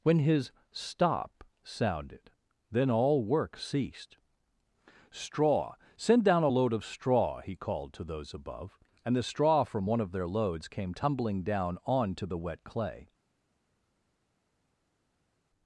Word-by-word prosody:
When 160 +1 +6
his 150 -3 +3 0.2
"Stop" - - -1 0.2
sounded, 70 -2 -4 0.4
then 130 +4 +3
all 130 +4 +4
work 100 - 0
ceased. - - -5 0.9
"Straw!" 150 0 +1 0.2
Send 230 +2 +5
down 180 -5 +6
a 150 - +5
load 130 -3 +4
of 110 -3 -2
straw! 125 -3 +1
he 95 -3 -10
called - - -6
to - - -10
those 75 -2 -9
above, 70 - -12 0.2
and 120 - 0
the 125 -1 +2
straw 150 +3 +4
from 105 -4 -3
one 115 +2 +2
of 95 -5 -6
their 90 -3 -3
loads 90 -5 -2
came 95 -4 -6
tumbling 115 -4 -1
down 90 -4 -2
on 125 -6 +1
to - - -6
the 90 - -5
wet 85 -2 -8
clay. - - -6
115 Hz, 140 wpm, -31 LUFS, 90-140 Hz, 0.9 s, When